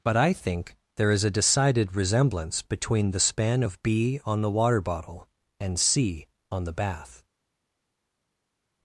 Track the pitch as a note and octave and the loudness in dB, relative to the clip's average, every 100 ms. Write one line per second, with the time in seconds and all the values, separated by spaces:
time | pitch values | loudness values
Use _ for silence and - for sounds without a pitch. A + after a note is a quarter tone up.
0 | A#2 A2 D#3 F#3+ - F2 - - _ - | 2 2 2 2 -2 -4 -6 -16 _ 0
1 | G#2 G#2 G#2+ G2+ - - C#3 A#2+ G2+ F#2 | 2 4 2 2 2 2 2 2 0 0
2 | F#2 A2+ C#3 F2+ D#2+ - - G#2+ - A2 | 2 4 2 0 -6 -8 -6 -6 0 0
3 | G2+ F#2 - - A2 B2+ A#2 F#2 A#2 A2 | 2 0 0 0 0 0 -2 -2 -2 0
4 | A#2 C#3 - G#2+ G#2+ G#2 A#2 A#2 F2+ E2 | 0 -2 -4 -2 0 2 2 2 0 -6
5 | - E2+ - _ _ _ G2 F#2 - D3 | -8 -16 -20 _ _ _ -6 -2 0 0
6 | A2+ D#2+ - _ _ F#2+ F2 E2 G2+ F2 | -2 -4 -14 _ _ -6 -6 -4 -6 -6
7 | - - _ _ _ _ _ _ _ _ | -14 -20 _ _ _ _ _ _ _ _
8 | _ _ _ _ _ _ _ _ | _ _ _ _ _ _ _ _